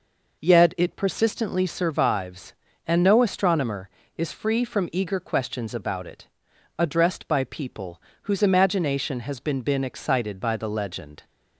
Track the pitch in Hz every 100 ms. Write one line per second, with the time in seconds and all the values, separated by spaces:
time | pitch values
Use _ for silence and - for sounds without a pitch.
0 | _ _ _ _ 160 170 170 - 175 -
1 | 196 - 220 - 196 175 185 - 170 147
2 | 127 107 92 90 - _ _ _ - 170
3 | 180 220 240 - 185 165 123 101 95 _
4 | _ - 165 - 214 226 247 208 180 180
5 | 180 190 - 147 127 - 113 117 104 92
6 | 85 - - _ _ _ _ - 165 165
7 | 170 - - 143 135 - 131 - 92 85
8 | _ _ - 196 196 185 190 202 156 139
9 | - 127 117 135 156 135 120 139 131 -
10 | - 131 107 95 113 110 107 107 101 90
11 | 73 76 _ _ _